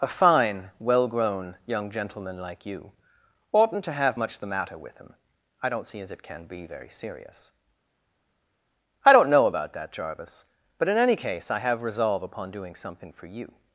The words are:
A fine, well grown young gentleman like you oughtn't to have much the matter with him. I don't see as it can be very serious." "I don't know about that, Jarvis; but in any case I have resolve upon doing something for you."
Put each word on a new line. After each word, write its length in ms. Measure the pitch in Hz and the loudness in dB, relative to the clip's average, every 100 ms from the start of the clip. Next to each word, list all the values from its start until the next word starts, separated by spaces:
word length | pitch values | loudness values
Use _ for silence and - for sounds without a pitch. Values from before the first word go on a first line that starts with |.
A 40 | 127 | -6
fine, 640 | - 185 156 113 98 95 _ | 4 6 6 4 -2 -10 _
well 280 | 113 123 123 | 2 4 4
grown 500 | 117 110 98 92 90 - | 0 0 -2 -8 -12 -6
young 240 | 110 104 | -4 -4
gentleman 480 | 107 104 107 95 92 | -6 -6 -8 -10 -8
like 260 | 90 90 | -10 -10
you 260 | 101 95 - _ _ _ _ _ _ | -10 -10 -12 _ _ _ _ _ _
oughtn't 320 | 208 220 208 | 4 4 2
to 80 | 175 | -6
have 260 | 143 139 | 0 0
much 240 | 117 113 - | 0 -4 -6
the 80 | 101 | -6
matter 320 | 98 90 85 | -4 -4 -10
with 180 | 67 - | -14 -16
him. 180 | - - _ _ _ _ | -20 -20 _ _ _ _
I 80 | 127 | -4
don't 200 | 120 - | -4 -8
see 100 | 107 | -12
as 140 | 95 | -12
it 100 | 92 | -12
can 220 | - 85 | -12 -14
be 220 | 85 90 82 | -12 -14 -12
very 220 | 73 64 | -14 -14
serious." 600 | - 110 73 50 - - _ _ _ _ _ _ _ _ _ _ _ _ _ _ _ | -12 -12 -12 -16 -20 -20 _ _ _ _ _ _ _ _ _ _ _ _ _ _ _
"I 80 | 277 | 8
don't 160 | 269 143 | 8 8
know 180 | 147 113 | 6 6
about 280 | 82 76 | 2 -4
that, 180 | 80 78 | -8 -10
Jarvis; 540 | - 80 78 82 - - _ _ _ | -8 -8 -8 -12 -16 -20 _ _ _
but 100 | 170 | 0
in 80 | 214 | 4
any 180 | 247 | 4
case 360 | 220 120 87 - | 2 -2 -6 -4
I 80 | 104 | -2
have 240 | 123 117 | 0 -2
resolve 400 | 117 107 110 98 | -2 0 0 0
upon 280 | 92 113 95 | -4 -8 -10
doing 240 | 101 92 | -8 -12
something 380 | 87 98 87 87 | -10 -12 -12 -18
for 140 | - 85 | -16 -16
you." 300 | 107 110 _ _ | -14 -14 _ _